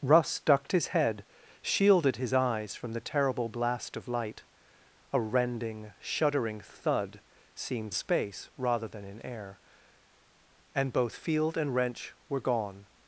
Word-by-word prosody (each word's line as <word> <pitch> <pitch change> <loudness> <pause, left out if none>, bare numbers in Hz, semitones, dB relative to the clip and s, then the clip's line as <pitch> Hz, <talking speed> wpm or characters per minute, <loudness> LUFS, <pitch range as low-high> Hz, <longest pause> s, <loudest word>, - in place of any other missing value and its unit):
Russ 155 +4 +6
ducked 140 -2 +4
his 180 -3 +3
head, 115 - +1 0.4
shielded 185 -9 +5
his 125 +1 -3
eyes 120 -6 +1
from 120 -2 -7
the 115 - -3
terrible 130 -5 0
blast 120 +1 -2
of - - -8
light. 120 -3 -3 0.7
A 135 - +4
rending, 115 -2 -1
shuddering 130 -9 0
thud - - -2 0.3
seemed 110 -5 -4
space 95 +2 -1
rather 120 -3 0
than 105 -1 -12
in 100 +3 -12
air... 105 -6 -9 1.1
and 135 -2 0
both 120 -2 +1
field 155 0 0
and 145 -5 0
wrench 125 -1 -1 0.2
were 140 -1 -1
gone! 105 -5 -1
120 Hz, 140 wpm, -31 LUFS, 110-135 Hz, 1.1 s, Russ